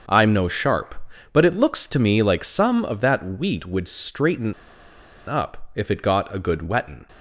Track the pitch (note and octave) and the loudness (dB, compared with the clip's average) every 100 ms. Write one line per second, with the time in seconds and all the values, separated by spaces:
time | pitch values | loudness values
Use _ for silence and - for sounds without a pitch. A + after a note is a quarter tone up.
0 | - G#2 A2 G#2 F2+ - C#3 F#2 - - | 4 4 6 4 0 0 0 0 -2 -10
1 | - - - C#3+ F3 F3+ D#4 - - C#3+ | -10 -14 0 4 4 4 2 2 0 2
2 | G#2+ G#2+ G#2 F2+ - - A3+ A#3+ G#3+ G#2 | 2 4 4 2 0 0 2 2 -2 -2
3 | B2+ C3+ F#2 F#2+ G3 F2 F2+ F#2 F#2 - | 0 0 -4 -6 -4 -4 -4 -4 -2 -2
4 | - - D3+ D#3 A2 - - - - - | -2 0 0 0 -4 -6 -16 -20 -20 -20
5 | - - - C#3+ F2 - - - - F#2+ | -20 -18 -6 -4 -4 -8 -8 -8 -4 -2
6 | G2+ G2 - G2 F2+ D#2+ D#2+ A#2 - C2 | 2 0 0 -4 -2 -2 -2 -4 -6 -16
7 | - - | -20 -20